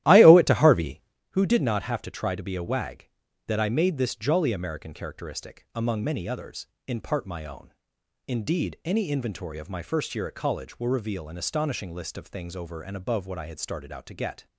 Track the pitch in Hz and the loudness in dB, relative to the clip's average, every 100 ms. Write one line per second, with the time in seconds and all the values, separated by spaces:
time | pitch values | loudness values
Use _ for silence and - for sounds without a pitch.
0 | - 196 175 175 - 117 156 92 78 - | 8 12 12 12 8 6 6 6 0 -8
1 | _ _ _ 185 185 233 127 104 117 120 | _ _ _ -2 2 2 2 0 -2 -6
2 | - - 104 92 92 90 87 127 - - | -6 -6 -4 -4 -4 -6 -4 -4 -6 -12
3 | _ _ _ _ - 107 107 123 185 139 | _ _ _ _ -4 -2 0 2 0 0
4 | 127 - 117 175 151 95 90 78 80 78 | -4 -2 0 2 2 -2 -4 -8 -12 -10
5 | 80 - 80 73 - - _ 117 117 110 | -10 -10 -12 -10 -14 -18 _ -4 -2 -2
6 | 120 131 90 113 - - - _ - 117 | -2 -4 -6 -8 -10 -14 -18 _ -8 -8
7 | - 151 98 82 76 69 - _ _ _ | -4 -4 -4 -10 -10 -14 -18 _ _ _
8 | _ _ - 120 107 180 92 - 160 214 | _ _ -6 -4 -2 -2 -2 -6 -4 -2
9 | 175 143 117 92 87 76 78 92 82 160 | 0 -2 -4 -6 -8 -8 -8 -8 -4 -4
10 | - 113 87 - 147 90 67 - 120 127 | -2 -6 -6 -4 -4 -4 -8 -6 -2 -2
11 | 107 95 78 85 - 151 151 120 92 87 | -2 -6 -6 -8 -6 -4 -4 -4 -8 -8
12 | 85 - 85 95 85 90 82 82 - 98 | -10 -12 -12 -10 -8 -8 -8 -10 -10 -8
13 | 92 113 95 87 78 78 - 82 71 69 | -4 -4 -4 -8 -8 -10 -8 -8 -8 -14
14 | - 87 110 - _ | -14 -8 -8 -8 _